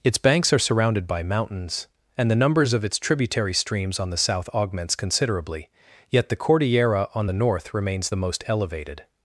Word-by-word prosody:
Its 125 Hz, -5 st, +3 dB
banks 145 Hz, +9 st, +4 dB
are 145 Hz, -, +6 dB
surrounded 110 Hz, -4 st, +2 dB
by 85 Hz, -1 st, -4 dB
mountains, 100 Hz, -1 st, -4 dB, 0.3 s
and 125 Hz, -3 st, +1 dB
the -, -, +3 dB
numbers 140 Hz, +1 st, +4 dB
of 120 Hz, -3 st, 0 dB
its 105 Hz, -2 st, 0 dB
tributary 115 Hz, -, -1 dB
streams 95 Hz, 0 st, -1 dB
on 95 Hz, -2 st, -4 dB
the 85 Hz, -, -7 dB
south 90 Hz, +2 st, +1 dB
augments 95 Hz, -5 st, -2 dB
considerably, 90 Hz, -, -2 dB, 0.4 s
yet -, -, +2 dB
the -, -, -1 dB
Cordillera 120 Hz, -10 st, +3 dB
on 110 Hz, -2 st, -2 dB
the 95 Hz, -, -2 dB
north 115 Hz, +2 st, -1 dB
remains 95 Hz, -3 st, -2 dB
the 105 Hz, -, -4 dB
most 90 Hz, -2 st, -3 dB
elevated. 95 Hz, -9 st, -5 dB
105 Hz, 180 wpm, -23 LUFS, 90-120 Hz, 0.4 s, are